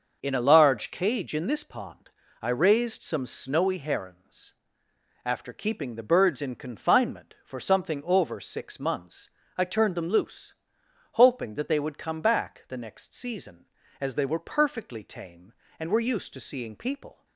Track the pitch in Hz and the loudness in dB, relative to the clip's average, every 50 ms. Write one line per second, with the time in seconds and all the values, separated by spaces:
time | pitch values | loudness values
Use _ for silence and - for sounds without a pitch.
0 | _ _ _ _ - 139 131 127 120 135 151 160 156 143 131 113 - - - - | _ _ _ _ -6 -2 -2 2 6 8 10 10 10 8 6 2 -4 -10 -6 -4
1 | 180 208 254 240 143 - - 151 165 214 302 294 - _ - 120 101 87 78 _ | -2 -2 -2 -2 -4 -4 -4 -4 -2 -2 -2 -4 -4 _ -8 -10 -10 -10 -12 _
2 | _ - _ _ _ _ _ _ - 120 123 120 165 196 214 233 240 233 - - | _ -20 _ _ _ _ _ _ -4 -2 0 4 4 4 4 4 2 -2 -4 -4
3 | - - 170 143 131 120 - - - 131 139 160 185 190 185 175 135 151 143 110 | -4 -2 -2 -2 -2 -2 -4 -4 -2 0 0 0 2 0 -2 -4 -4 -4 -4 -4
4 | 95 92 90 87 _ _ - - - - _ _ _ _ _ _ _ _ _ _ | -4 -8 -16 _ _ _ -14 -14 -14 -14 _ _ _ _ _ _ _ _ _ _
5 | _ _ _ _ _ 123 123 - - 127 117 - - 131 - - 147 123 117 110 | _ _ _ _ _ -4 -4 -4 -6 -14 -14 -4 -4 -4 -4 -2 -6 -6 -6 -10
6 | 110 104 165 180 196 185 143 - 147 131 123 - - 127 117 - - 170 190 247 | 0 2 4 4 4 4 2 -2 -6 -6 -6 -8 -10 -12 -10 -4 2 4 4 4
7 | 247 165 104 87 85 _ - _ _ _ - 127 - - 190 190 180 - 156 143 | 4 0 -4 -10 -14 _ -20 _ _ _ -8 -6 2 2 2 2 2 -4 -6 -6
8 | 143 170 180 190 165 113 117 101 - - - 139 - - - - 135 160 156 104 | 0 2 4 4 4 2 -4 -8 -8 -6 -6 -8 -8 -8 -10 -4 -4 -4 -4 -4
9 | 87 - - - - - _ _ _ _ _ - 185 180 - 220 220 202 170 170 | -8 -14 -14 -14 -14 -16 _ _ _ _ _ -4 -2 0 2 2 2 2 2 -2
10 | 165 170 202 214 135 - - - - - _ _ _ _ _ _ _ _ _ _ | -2 2 2 0 0 0 -10 -12 -12 -14 _ _ _ _ _ _ _ _ _ _
11 | _ _ _ - 247 254 254 - 131 107 107 143 147 - 156 151 143 151 143 - | _ _ _ 8 8 8 8 2 -8 -6 -4 -6 -2 0 0 0 0 -2 -6 -6
12 | - 165 160 160 156 220 233 135 95 90 _ - _ _ 131 123 120 110 _ - | -8 -6 -6 0 2 2 2 2 -2 -6 _ -20 _ _ -10 -10 -10 -10 _ -10
13 | - - - - - 247 233 180 117 104 87 87 _ _ _ _ _ _ _ _ | -10 -8 -6 -6 -6 -6 -6 -6 -8 -10 -12 -18 _ _ _ _ _ _ _ _
14 | 139 135 120 143 139 127 151 160 _ - - - 302 277 - 233 - - - 113 | -6 -4 -2 -2 0 0 -2 -4 _ -4 0 0 0 0 0 -8 -12 -10 -12 -12
15 | 101 - - 123 101 90 87 87 87 101 _ _ _ _ _ _ 160 165 190 233 | -10 -10 -12 -12 -12 -14 -16 -20 -20 -20 _ _ _ _ _ _ -4 0 0 0
16 | 226 247 262 175 - - - 131 - - - 131 120 110 110 _ - 247 277 _ | 0 0 -2 -2 -4 -6 -6 -4 -4 -4 -4 -4 -8 -8 -10 _ -6 -6 -6 _
17 | - 78 - _ _ _ _ | -12 -20 -20 _ _ _ _